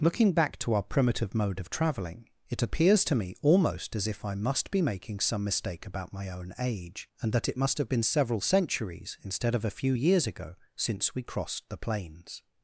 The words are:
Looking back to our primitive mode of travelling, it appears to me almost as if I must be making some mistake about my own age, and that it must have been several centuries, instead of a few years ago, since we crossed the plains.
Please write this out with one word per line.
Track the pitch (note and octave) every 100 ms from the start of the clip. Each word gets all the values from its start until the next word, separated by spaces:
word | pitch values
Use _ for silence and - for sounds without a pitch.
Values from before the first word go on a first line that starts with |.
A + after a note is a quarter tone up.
Looking | D3+ - G#3+
back | E3+ D3+ -
to | -
our | G#2+
primitive | - - B2 - G#2
mode | A2+ G#2 F#2+
of | F2+
travelling, | - D#3+ C3 E2+ F2 - _ _
it | A#2
appears | A2+ - E3+ G#3+
to | -
me | C3 F#2 -
almost | C#3+ F#3 C#3+ F2+ -
as | G#2+ G2
if | G#2+
I | G#2+
must | G2 A2 C#3 -
be | G3
making | D3+ G2 - G2+
some | - G#2+
mistake | G2+ - G#2 F2
about | G2 F#2+ F2+
my | G2 G2
own | F2+ F2+ -
age, | B2+ G#2 F2 - - _
and | A2
that | A2+ -
it |
must | B2+ C3+ -
have | B2+
been | B2
several | A2+ D#3 A#2+ A2
centuries, | - G3 F#3 - G2+ F2 F2+ -
instead | G2+ - A#2+
of | A#2
a | G#2
few | - C3+
years | B2+ D3 F#3+ A#2
ago, | - D#2+ - _
since | - - G2 -
we | B2+
crossed | B2 - E2 - _
the | F#2+
plains. | - G#2+ E2+ D#2+ E2 - _ _